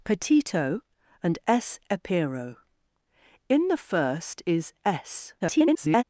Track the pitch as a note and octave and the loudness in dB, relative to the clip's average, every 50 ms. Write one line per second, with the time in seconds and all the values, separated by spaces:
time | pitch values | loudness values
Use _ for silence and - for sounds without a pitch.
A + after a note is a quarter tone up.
0 | _ - G#3+ F3+ - - D4+ D4+ - - - E3+ C#3+ C3+ D#3 A#3+ _ _ _ _ | _ -2 -2 -2 2 4 4 4 4 2 -2 -2 0 -2 -2 -4 _ _ _ _
1 | _ _ _ _ - F3 E3 - _ - A#3 A#3+ - - - - _ _ G3+ F#3 | _ _ _ _ -2 -2 -2 0 _ 0 0 2 0 -4 -8 -8 _ _ -6 -6
2 | _ - F#3+ F3 D#3+ C#3 C3 B2+ B2 B2 A#2 _ _ _ _ _ _ _ _ _ | _ -2 -2 -2 -2 -2 -4 -8 -10 -12 -14 _ _ _ _ _ _ _ _ _
3 | _ _ _ _ _ _ _ _ _ _ B3+ D4 F4 F#4 F4 - - - - E3+ | _ _ _ _ _ _ _ _ _ _ 2 2 4 2 0 -2 -2 -2 0 0
4 | D3 B2+ C3+ E3 - - - - - F3+ E3+ E3 D#3+ - _ _ _ G#3 F3+ C#3+ | 2 0 -2 -2 -6 -8 -10 -6 -2 -2 -2 0 -2 -6 _ _ _ -2 -2 -2
5 | - - - - - - - _ - E3+ - D#4 D4+ - D#4 - - D3+ - A#3 | -6 -8 -8 -8 -8 -8 -8 _ -4 0 2 4 4 4 2 2 0 2 2 2
6 | B3 | 2